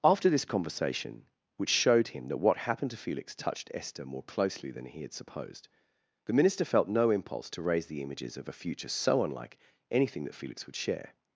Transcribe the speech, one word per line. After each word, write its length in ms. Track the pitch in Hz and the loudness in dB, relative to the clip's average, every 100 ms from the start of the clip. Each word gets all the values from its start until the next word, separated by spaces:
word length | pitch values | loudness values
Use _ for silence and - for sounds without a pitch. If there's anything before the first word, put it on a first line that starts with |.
After 280 | - 196 185 | 6 6 4
this 140 | 147 | 4
conversation, 800 | - 101 80 - 71 64 55 57 _ _ _ - | 2 -2 -2 -2 -2 -2 -8 -12 _ _ _ -6
which 120 | 98 | 0
showed 380 | - 131 117 113 | 4 6 6 4
him 180 | 67 | -4
that 140 | 64 69 | -6 2
what 260 | 98 - | 4 2
happened 240 | - 117 135 | 0 -2 -2
to 80 | 113 | -4
Felix 380 | - 71 - | -6 -6 -6
touched 340 | - - - - | -6 -6 -6 -8
Esther 320 | 85 - - | -10 -10 -12
more 200 | 67 65 | -10 -10
closely 480 | - - 98 - 69 | -6 -2 -2 -2 -10
than 140 | 62 | -10
he 180 | 65 78 | -12 -10
had 100 | 71 | -12
supposed, 540 | - - 73 50 - - _ _ _ _ _ | -12 -12 -12 -12 -14 -20 _ _ _ _ _
the 80 | - | 2
minister 320 | 120 180 - | 6 6 4
felt 220 | 165 113 92 | 4 4 4
no 240 | 107 117 | 4 4
impulse 400 | 101 - 58 - | 2 0 -10 -8
to 100 | - | -4
raise 240 | 85 85 | 0 0
the 160 | 80 76 | 0 -8
images 340 | 69 69 64 | -6 -8 -8
of 140 | 67 67 | -8 -12
a 40 | |
future 340 | - 87 73 69 | -8 -8 -6 -6
so 360 | - - 135 | -2 2 2
unlike 360 | 87 64 58 - _ _ _ | 0 -4 -10 -18 _ _ _
anything 320 | 123 139 - | 2 2 0
that 100 | 71 | -8
Felix 300 | - 67 - | -8 -12 -10
would 100 | - | -12
share. 380 | - - 85 - _ _ | -6 -4 -4 -8 _ _